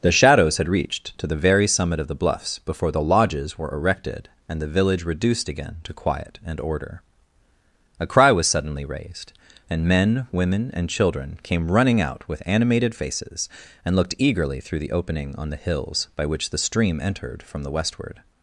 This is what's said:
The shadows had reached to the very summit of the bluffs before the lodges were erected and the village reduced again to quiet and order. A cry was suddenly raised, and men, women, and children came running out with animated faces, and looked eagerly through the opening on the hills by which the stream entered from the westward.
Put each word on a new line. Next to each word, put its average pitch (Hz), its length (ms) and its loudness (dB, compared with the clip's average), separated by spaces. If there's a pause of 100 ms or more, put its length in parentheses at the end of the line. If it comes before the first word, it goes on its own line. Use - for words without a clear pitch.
The 87 100 4
shadows 110 460 6
had 80 100 0
reached - 520 -2
to - 80 -4
the 78 80 -2
very 95 320 4
summit 85 320 0
of 76 80 -4
the 78 80 -6
bluffs - 440 -2
before - 320 -4
the 76 120 0
lodges 78 560 2
were 80 100 -6
erected - 600 -2 (200)
and 82 100 -6
the 78 80 -4
village 92 380 2
reduced 98 420 0
again 76 360 -10
to - 100 -12
quiet - 520 -6
and 80 160 -6
order. - 420 -8 (960)
A - 80 -2
cry 135 240 8
was 87 160 4
suddenly 71 380 -2
raised, - 480 -12 (360)
and 82 200 0
men, 104 420 4
women, 95 420 0
and 87 160 -2
children 76 540 -2
came 85 280 -2
running 117 300 4
out 67 280 -4
with 78 180 -6
animated 117 480 2
faces, - 540 -8 (360)
and 90 120 2
looked 90 220 2
eagerly 80 420 0
through - 180 -6
the 76 140 -4
opening 76 440 -4
on 76 140 -6
the 73 60 -6
hills - 580 -4
by 76 100 -2
which 76 260 -4
the 90 60 -6
stream 90 440 0
entered 73 420 -6
from 73 220 -10
the 69 60 -6
westward. - 500 -6 (220)